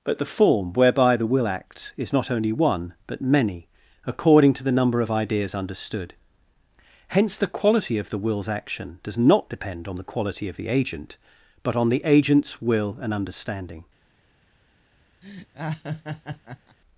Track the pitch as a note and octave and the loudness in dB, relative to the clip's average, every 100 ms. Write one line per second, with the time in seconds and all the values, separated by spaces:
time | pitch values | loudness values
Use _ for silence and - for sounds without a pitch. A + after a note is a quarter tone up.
0 | - D3+ C#3 - G#3 A2+ F2+ G#2 B2+ C3 | -4 -4 -4 4 4 4 0 4 4 6
1 | B2+ A#2+ A2+ C3 A2+ F#2 - - - - | 4 4 2 0 0 -4 -10 -16 -14 -10
2 | A2+ C#3 A2+ A#2+ A2 A#2 D#3 F2+ F2 - | -2 -2 0 -2 -2 0 0 0 -6 -14
3 | - B2+ C3 C#3+ A2 F2 - _ _ _ | -12 -6 0 2 2 -4 -16 _ _ _
4 | - - E3 D3+ C#3 C3+ C3 B2+ B2+ A#2+ | -10 0 6 8 8 4 0 2 2 0
5 | A2 A2 G#2+ G#2+ G2+ G2+ F#2+ F#2+ - G#2+ | -2 -2 0 -2 -2 -6 -6 -10 -8 -8
6 | F2 - _ _ _ _ _ _ _ _ | -10 -16 _ _ _ _ _ _ _ _
7 | _ F#3 G#3+ - G#3 - G3+ A3+ - A2 | _ 0 0 -2 -4 0 2 2 0 -4
8 | G2 G#2 A2 G#2 F#2+ G#2 - - F#2+ E2+ | -2 -4 -2 -2 -2 -6 -6 -10 -12 -12
9 | - G#2+ A#2+ G3+ - A#2+ G#2 E2+ E2+ F#2 | -8 4 4 4 0 -10 -8 -8 -8 -10
10 | - A#2+ G2+ - G2+ - F#2+ C3 C3 D2+ | -8 -6 -4 -4 -8 -8 -2 -2 -2 -6
11 | - - _ _ _ _ B2 A#2 A#2 B2+ | -12 -20 _ _ _ _ -2 0 2 0
12 | D#3+ D3 C#3+ C#3+ - - A#2 A2 G#2 - | 4 4 6 2 2 -6 0 0 0 -6
13 | A2+ G#2 F#2+ - - G2 F2+ D#2+ - _ | -6 -4 -6 -8 -8 -8 -10 -16 -20 _
14 | _ _ _ _ _ _ _ _ _ _ | _ _ _ _ _ _ _ _ _ _
15 | _ _ F#3+ G3 - - D#3+ D#3+ C#3+ D#3 | _ _ -20 -20 -20 -12 -10 -8 -10 -10
16 | D3+ D3+ D3 - - C3 _ _ _ | -10 -12 -12 -16 -16 -20 _ _ _